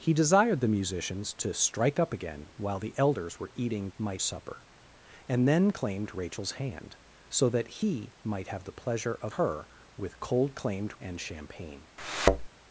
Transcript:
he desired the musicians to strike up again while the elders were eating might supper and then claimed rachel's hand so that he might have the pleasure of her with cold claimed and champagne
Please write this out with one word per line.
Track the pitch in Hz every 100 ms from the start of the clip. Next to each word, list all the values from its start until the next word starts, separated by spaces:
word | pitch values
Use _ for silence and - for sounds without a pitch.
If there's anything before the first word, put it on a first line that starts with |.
he | -
desired | 156 151 190 233 160
the | 120
musicians | 104 92 92 - 95 104
to | - 101
strike | 87 - - 127 143
up | 170
again | 95 85 73 73 -
while | 101 98
the | 110 -
elders | 139 120 85 -
were | 98
eating | - 120 107 98 -
might | 107 98
supper | - 90 - - - - - - - - -
and | 123 127
then | 160 196
claimed | - 113 98 104
rachel's | 95 87 - 92 -
hand | 135 82 - - - - -
so | - 127
that | 117 113 -
he | 220 135 104 -
might | 110 101 -
have | 98
the | 95 -
pleasure | - 117 117
of | 113 110 -
her | 143 76 - - - -
with | 98 -
cold | - 123 135
claimed | 135 120 95 104 -
and | 98 87
champagne | - 80 76 - 82 69 - - - - - 95 - - -